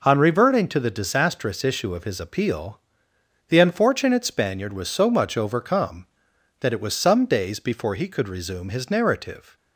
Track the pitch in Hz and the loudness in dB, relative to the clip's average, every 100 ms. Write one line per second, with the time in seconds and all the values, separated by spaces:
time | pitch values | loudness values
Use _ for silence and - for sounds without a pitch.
0 | 139 139 156 165 254 262 175 151 120 107 | 4 6 4 6 4 4 0 0 -2 -4
1 | 98 139 165 - 110 95 131 - 104 85 | -4 0 0 -2 -8 -2 -4 -2 -6 -6
2 | 107 92 82 - 202 78 85 - _ _ | -8 -10 -6 -4 -2 -4 -8 -16 _ _
3 | _ _ _ _ _ 165 175 - 226 269 | _ _ _ _ _ 6 6 4 2 2
4 | 269 247 - - 101 95 101 98 87 - | 0 0 -2 -2 -2 -4 -6 -6 -6 0
5 | 220 226 104 117 107 120 - 190 135 82 | 2 2 0 -2 -2 -4 -2 -2 -2 -8
6 | - _ _ _ _ _ 127 113 104 - | -20 _ _ _ _ _ -4 -2 -4 0
7 | 175 226 254 120 92 104 - 117 110 98 | 4 4 4 0 0 -4 -6 -4 -4 -4
8 | 185 - 104 92 85 92 92 120 127 214 | -4 -4 -4 -6 -8 -8 -6 -8 -2 0
9 | 220 107 - - - _ _ | 0 -2 -6 -16 -20 _ _